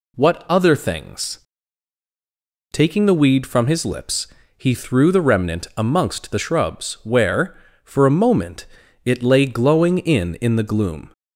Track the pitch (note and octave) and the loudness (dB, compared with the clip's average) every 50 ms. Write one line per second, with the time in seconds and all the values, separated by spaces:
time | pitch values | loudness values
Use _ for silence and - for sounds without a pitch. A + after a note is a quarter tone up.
0 | _ _ _ B2 C3 E3 E3+ - - - E3+ F#3+ F3 F3 D3 - - - E2+ D#2 | _ _ _ 0 0 0 0 -2 -4 -2 0 2 4 4 2 2 -2 -6 -6 -6
1 | - G1+ - - - - - - _ _ _ _ _ _ _ _ _ _ _ _ | -10 -14 -12 -12 -10 -10 -12 -14 _ _ _ _ _ _ _ _ _ _ _ _
2 | _ _ _ _ _ _ _ _ _ _ _ _ _ _ - - D3+ D#3+ - G#3 | _ _ _ _ _ _ _ _ _ _ _ _ _ _ -2 0 0 0 2 0
3 | G#3 G3+ F#3 D#3 D3 C3+ C3 C3+ C3 - - B2+ A#2 C3 D#3+ D#3+ - G#2+ D#2 C2+ | 2 2 4 4 4 4 2 0 -2 -2 -2 0 0 0 -2 -2 -4 -6 -8 -8
4 | - - - - - - - - _ _ _ _ - C3 A#2+ - - - B2+ B2+ | -8 -8 -8 -8 -8 -10 -16 -20 _ _ _ _ -2 -2 -2 -2 -6 -2 2 4
5 | C#3+ F3 F#3 F#3+ E3 C3 A2 F#2+ F2+ E2+ E2 F2+ - - _ - A2 A2+ C#3+ F3+ | 4 4 2 2 2 2 2 2 0 -2 -4 -6 -10 -10 _ -4 -2 0 0 0
6 | D3+ G2 - - - - - G#2+ - - E3 D#3+ G#2+ E2 - - - - - - | -2 -2 -6 -10 -10 -8 -6 -6 -4 -4 -2 -2 -2 -4 -6 -10 -12 -12 -12 -12
7 | _ A2 A#2+ B2 G#2+ F2 F#2 A#2 E3+ F#3 - - _ _ _ _ _ _ - C3+ | _ -2 0 0 2 2 0 -2 -2 -4 -8 -20 _ _ _ _ _ _ 0 2
8 | C#3 C3+ C#3+ F3 A3 B3+ A3+ C3 F2 F2 E2 - - - - - _ _ _ _ | 4 4 4 2 2 2 2 0 -2 -4 -12 -18 -20 -20 -20 -20 _ _ _ _
9 | _ B2 B2 B2 A#2+ B2 C3 C3+ C#3 C3+ A2+ B2 A#2+ C#3+ D#3 D#3+ E3+ F3 F3+ F3+ | _ -4 -2 0 2 2 4 4 4 0 0 0 2 2 2 2 2 2 0 -2
10 | - E3 D#3+ A2 F2 F2 D#2+ - A#2+ A#2 A2+ A2+ G#2+ G#2+ G#2+ G#2+ G#2+ F2+ D#2 D2+ | 0 0 0 0 0 -4 -6 -4 -2 0 0 0 -2 -2 -2 -2 -2 -2 -4 -8
11 | - - _ _ _ _ _ | -16 -20 _ _ _ _ _